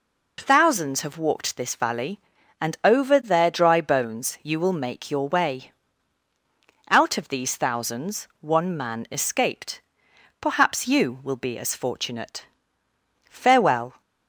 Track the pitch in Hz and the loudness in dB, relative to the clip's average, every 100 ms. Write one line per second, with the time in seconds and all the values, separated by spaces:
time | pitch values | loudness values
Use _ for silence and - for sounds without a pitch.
0 | _ _ _ - - 269 330 214 147 135 | _ _ _ -12 2 4 4 2 -4 -4
1 | 151 160 156 - - - 123 - 117 117 | -6 -4 -2 -2 -6 -8 -8 -4 -4 -2
2 | 139 202 _ _ _ _ 160 - 190 254 | -6 -10 _ _ _ _ -6 2 4 4
3 | 269 285 226 170 170 165 170 170 156 139 | 4 2 4 2 2 4 4 4 2 0
4 | 117 113 131 - 151 160 180 175 123 - | 0 -6 -8 -8 -6 -2 -2 -2 -6 -8
5 | - 143 143 175 165 131 - _ _ _ | -6 -4 0 0 -2 -6 -14 _ _ _
6 | _ _ _ _ _ _ _ _ - 220 | _ _ _ _ _ _ _ _ 2 4
7 | 320 - 156 135 127 - 139 120 117 120 | 4 -2 -6 -6 -6 -2 -2 -2 -6 -6
8 | 175 214 - _ 151 160 180 165 120 113 | -8 -10 -14 _ 0 0 0 -4 -6 -6
9 | 110 147 - - 220 - - - _ _ | -6 -6 -4 0 -2 -2 -14 -16 _ _
10 | _ _ _ _ 302 - 269 - 240 277 | _ _ _ _ -6 2 0 0 0 0
11 | 147 131 135 131 127 117 123 - 127 - | 0 -4 -8 -6 -6 -6 -6 -4 -4 -4
12 | - 117 - - - _ _ _ _ _ | -8 -8 -10 -14 -18 _ _ _ _ _
13 | _ _ _ - 254 262 180 120 123 _ | _ _ _ 0 4 6 4 0 -4 _
14 | _ _ | _ _